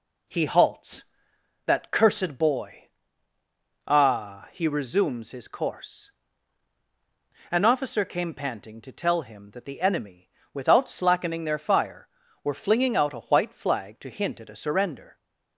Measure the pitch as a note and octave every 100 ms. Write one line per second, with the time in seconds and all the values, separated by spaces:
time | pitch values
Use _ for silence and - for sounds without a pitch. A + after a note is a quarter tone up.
0 | _ _ _ E3+ D3+ F3 C#3 - - -
1 | - _ _ _ _ _ - C3+ - -
2 | A3 - F3 C3 D#3 C3+ G2 - _ _
3 | _ _ _ _ _ _ _ _ - D3
4 | C#3 A#2+ G#2 G2+ - - D#3+ D3 B2+ E3+
5 | F3 A#2+ A2 B2+ - - D3 - - -
6 | - _ _ _ _ _ _ _ _ _
7 | _ _ _ _ - F3 G#3 B3+ - -
8 | F#3+ F3 F3 - C#3+ A2 A2+ A2+ C3 -
9 | E3+ F3 A#2 G#2 G2+ A#2+ C#3 C3 F#3 F3
10 | G#2 F2+ _ _ _ C#3 C3 G#3 C4 -
11 | F3+ F3+ E3+ E3 D#3+ D3+ - F#3 G#2 F#2+
12 | - _ _ _ D3 C#3 - A3+ C4 G#3
13 | D3 B2 - D3 G#3+ - F#3+ A#2 G2 A2+
14 | C3 - G3 A2+ A2 A2 D3+ E3+ G3 C3
15 | - _ _ _ _